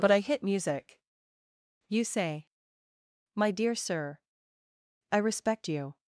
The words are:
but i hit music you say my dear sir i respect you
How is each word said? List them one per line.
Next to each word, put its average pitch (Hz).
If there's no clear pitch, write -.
but 196
i 202
hit 254
music 180
you 220
say 165
my 208
dear 226
sir 147
i 202
respect 220
you 147